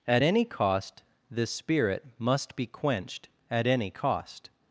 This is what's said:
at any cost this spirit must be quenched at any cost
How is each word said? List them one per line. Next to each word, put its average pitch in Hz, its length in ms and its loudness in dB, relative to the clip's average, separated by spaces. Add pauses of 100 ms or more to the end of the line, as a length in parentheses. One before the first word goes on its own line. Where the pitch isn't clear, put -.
at 120 160 4
any 214 240 4
cost 98 580 -2 (260)
this 113 220 -2
spirit 120 560 0 (120)
must 123 380 -2
be 131 100 -4
quenched - 640 -6 (200)
at 117 180 0
any 123 220 2
cost - 600 -6 (220)